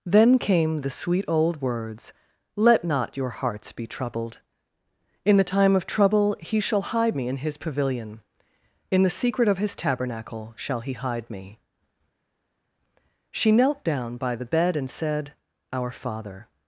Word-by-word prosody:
Then 220 +7 +7
came 160 -7 +1
the 135 - -3
sweet 175 +7 0
old 160 -1 +1
words, 115 -4 -5 0.4
"Let 230 0 +6
not 140 -7 -1
your 135 -2 -2
hearts 120 -4 -5
be 115 - -8
troubled." 115 -1 -6 0.9
"In 205 0 +6
the 195 - +6
time 195 +1 +4
of 190 - +1
trouble 205 0 +3
he 215 +6 -2
shall 205 -1 +1
hide 230 0 0
me 130 -3 -3
in 130 +2 -3
his 150 +2 -4
pavilion; 135 -8 -4 0.7
in 185 0 +4
the 190 - +4
secret 240 +5 +1
of 200 -2 +2
his 205 +1 -1
tabernacle 115 -3 -4
shall 125 -1 -4
he 130 +3 -6
hide 120 -2 -5
me." 100 0 -12 1.7
She 220 - +3
knelt 270 +6 +4
down 125 -7 -3
by 125 -1 -2
the 125 +2 -8
bed 165 +6 +1
and 135 -3 -3
said 150 -1 -3 0.4
"Our 125 -1 -3
Father." 110 -3 -9
145 Hz, 160 wpm, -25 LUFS, 120-195 Hz, 1.7 s, Then